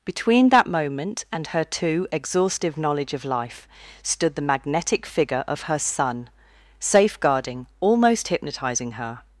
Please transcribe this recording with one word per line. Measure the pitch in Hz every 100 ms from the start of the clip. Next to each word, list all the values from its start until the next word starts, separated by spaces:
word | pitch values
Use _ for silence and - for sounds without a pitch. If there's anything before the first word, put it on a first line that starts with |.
Between | - - - 240 254
that | 247
moment | - 170 147 139 170 226 -
and | 165 156
her | 165
too | 156 - 170 160 185
exhaustive | 160 135 180 185 - 175
knowledge | 151 156 147 139
of | 139
life | 135 123 120 - - - - -
stood | - - 165
the | 143
magnetic | 147 139 147 156 - 226
figure | - - 147 131 -
of | 147
her | - 151
son, | - - 135 120 120 _ _ _ _ _
safeguarding, | - 202 208 - 147 135 127 127 127 _
almost | 196 233 233 226 -
hypnotizing | 180 147 - 127 120 120
her. | 113 117 117 _ _